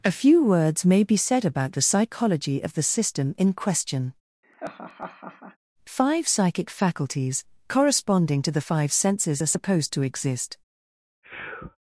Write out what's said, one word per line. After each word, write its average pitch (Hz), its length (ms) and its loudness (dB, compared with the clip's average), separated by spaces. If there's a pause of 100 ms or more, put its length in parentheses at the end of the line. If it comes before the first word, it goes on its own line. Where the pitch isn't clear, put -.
A 202 80 2
few 311 320 6
words 165 400 2
may 185 200 6
be 208 120 2
said 254 300 0
about 139 280 -2
the 139 80 -2
psychology 196 800 0
of 160 100 -6
the 160 80 -2
system 147 560 -2
in 190 160 2
question. 131 640 -4 (1700)
Five 294 440 0
psychic 180 420 0
faculties 139 720 -2 (240)
(corresponding 190 760 2
to 160 100 -2
the 147 80 0
five 151 340 0
senses) 180 500 0
are 156 140 0
supposed 180 400 0
to 143 100 -2
exist. 131 540 -4 (1400)